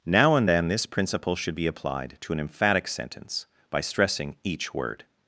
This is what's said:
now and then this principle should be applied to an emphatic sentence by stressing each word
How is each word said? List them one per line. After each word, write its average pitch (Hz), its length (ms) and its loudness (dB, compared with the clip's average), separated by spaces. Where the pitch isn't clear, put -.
now 120 300 6
and 117 140 4
then 85 220 4
this 107 180 -2
principle 92 480 -2
should 82 220 -4
be 82 100 0
applied 67 540 -4
to - 120 -8
an 78 60 -2
emphatic 92 480 2
sentence - 600 -10
by 73 120 -2
stressing 78 640 -2
each 80 280 -4
word 60 320 -6